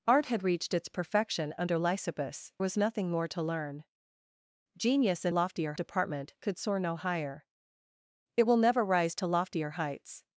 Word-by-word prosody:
Art 275 +5 +7
had 230 -5 -1
reached 180 -2 0
its 175 -1 0
perfection 175 -4 -1
under 175 -1 +1
Lysippus; 170 -4 -2
was 190 0 -1
nothing 210 -3 +1
more 165 -1 0
to 170 0 -5
learn. 155 -2 -4 0.9
Genius 235 -8 +2
in 175 -1 +1
loftier 170 -3 0
department 160 -5 -3
could 195 -4 -3
soar 200 -2 0
no 170 -3 -1
higher. 160 -5 -3 0.9
It 235 - +7
will 240 +1 +6
never 235 +1 +5
rise 175 -4 +2
to 185 - -1
loftier 170 -3 0
heights. 150 -5 -6
175 Hz, 155 wpm, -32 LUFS, 165-200 Hz, 0.9 s, Art